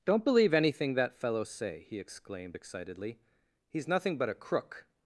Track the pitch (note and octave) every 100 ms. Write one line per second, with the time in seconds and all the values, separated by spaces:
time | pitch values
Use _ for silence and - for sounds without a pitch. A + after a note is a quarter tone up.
0 | - A3 B3 A#3+ G#3+ D#3 D#3 - C#3+ B2+
1 | B2 - A#2+ A2+ G#2 - G#2 D#2+ - G#2
2 | F#2 - - F#2+ F2+ E2+ - F#2 F2+ F2+
3 | G#2+ A#2 _ _ _ _ _ D#3 C#3 F3+
4 | G3 C#3+ A#2 G2 - E3 - - _ _